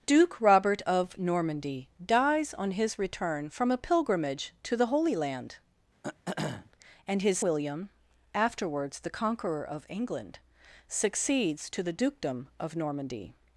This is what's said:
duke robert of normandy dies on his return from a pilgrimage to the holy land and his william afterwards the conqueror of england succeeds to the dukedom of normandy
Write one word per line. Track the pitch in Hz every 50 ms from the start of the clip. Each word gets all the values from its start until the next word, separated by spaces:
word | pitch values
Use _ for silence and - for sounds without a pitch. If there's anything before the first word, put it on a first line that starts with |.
| _
duke | - 285 302 349 339 - -
robert | 233 208 196 190 196 202 202 - -
of | - 185 180 180 180 - -
normandy | 185 175 175 175 165 160 151 147 147 143 135 131 135 _ _ -
dies | 175 - 226 240 269 285 302 311 302 - -
on | - 196 196
his | 185 202 220 220 - -
return | 196 185 - - 196 170 156 147 147 151
from | - - 247 247
a | 254
pilgrimage | 247 - - 349 339 302 240 202 170 156 139 139 147 - - _ _
to | - - 247
the | 226 247
holy | 226 269 302 330 339 240
land | 170 151 139 135 127 120 - - - _ _ _ _ _ _ _ _ - - - _ _ - - - - 147 120 98 - - _ _ - - - - _
and | - 196 196 185
his | 214 190 -
william | - 180 156 151 147 147 143 156 196 202 _ _ _ _ _ _ _ _ -
afterwards | 202 214 233 - - 208 170 143 143 143 143 - -
the | - 165
conqueror | - - 226 214 226 226 - 190 160 151 -
of | - 147 151 -
england | - 170 196 240 233 170 131 110 87 - - _ _ _ _ - - - - _ _
succeeds | - - - 202 - - - - 277 269 226 165 147 151 - -
to | - -
the | 180 175 170
dukedom | - 240 277 294 _ - 147 127 120 131 - _ _
of | 160 160 156
normandy | 165 160 151 143 143 139 131 127 107 92 104 - _ _ _ _